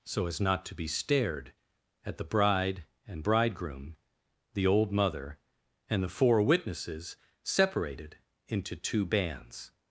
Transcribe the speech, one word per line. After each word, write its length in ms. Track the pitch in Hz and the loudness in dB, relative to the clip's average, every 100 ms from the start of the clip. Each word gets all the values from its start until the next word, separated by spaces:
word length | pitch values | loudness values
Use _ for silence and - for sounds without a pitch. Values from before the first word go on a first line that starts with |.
So 240 | - - 87 | -4 -2 -2
as 140 | 82 | 0
not 240 | 95 92 - | 2 2 -2
to 80 | |
be 120 | 82 - | -8 -6
stared 640 | - - 143 104 76 69 _ _ _ _ _ | -6 0 0 2 -4 -8 _ _ _ _ _
at 120 | 104 90 | -10 -8
the 60 | |
bride 600 | 80 110 104 95 92 92 - _ - | 0 4 4 4 0 -4 -12 _ -10
and 160 | 85 | -4
bridegroom, 720 | 80 110 117 92 82 67 71 80 _ _ _ _ _ | 2 4 2 -2 -8 -8 -12 -14 _ _ _ _ _
the 140 | 104 95 | 0 4
old 240 | 104 107 | 4 4
mother, 460 | 101 98 78 71 71 _ _ _ _ _ | 2 0 0 -10 -12 _ _ _ _ _
and 140 | 104 | -2
the 60 | 92 | -2
four 320 | - 127 113 | 2 4 6
witnesses 760 | 107 175 110 85 - 80 85 - _ _ | 4 2 0 -8 -8 -8 -10 -16 _ _
separated 760 | - - 196 - 78 69 78 - _ _ _ | -4 2 2 2 -2 -6 -12 -16 _ _ _
into 280 | 104 - | -4 -4
two 300 | 85 - 110 | -8 -2 -2
bands. 680 | 92 107 87 67 58 - - _ _ | 2 0 0 -6 -12 -16 -18 _ _